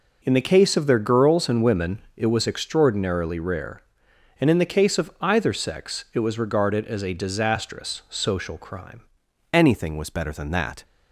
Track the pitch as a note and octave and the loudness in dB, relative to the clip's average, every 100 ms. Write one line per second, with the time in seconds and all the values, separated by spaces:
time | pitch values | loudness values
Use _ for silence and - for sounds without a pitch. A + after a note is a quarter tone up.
0 | _ _ - C3 B2+ F#3+ G3 - C#3+ A#2+ | _ _ 0 0 6 6 6 2 2 2
1 | G#2 B2 C#3+ E3+ - A#2+ A#2 F#2+ E2+ G#2+ | 4 4 6 4 2 2 2 2 0 -6
2 | - - A2+ A2+ - - - D#3+ C#3+ G#2 | -12 -4 0 0 -2 -6 -4 2 2 2
3 | F#2+ F2 E2 E2+ E2+ E2+ C#2 - _ _ | -2 -2 -2 -4 -4 -4 -6 -14 _ _
4 | _ _ _ _ C#3 E3+ F3 - G3 - | _ _ _ _ 2 2 2 2 2 0
5 | D#3 _ E3+ A3 D3+ G2 - - - - | -6 _ -2 0 0 -4 -8 -10 -12 -14
6 | - B2 A2 A2 A2 G#2+ G2+ G#2+ A2 G#2+ | -6 -4 -2 -2 -2 0 0 0 -4 -6
7 | G2 F2+ G2 G2 A2 A2 - - - - | -6 -6 -6 -2 -2 -2 -6 -12 -12 -12
8 | _ - - F#2 - D#2+ - F#2+ - A#2 | _ -6 -4 -4 -6 -14 -14 -16 -16 -20
9 | _ _ _ _ _ E3+ D#3+ G#2 E2 D2+ | _ _ _ _ _ 4 4 2 -4 -6
10 | D2+ F2 D2+ D#2 D2 F2 B1 - _ _ | -8 -6 -6 -8 -4 -4 -4 -10 _ _
11 | _ | _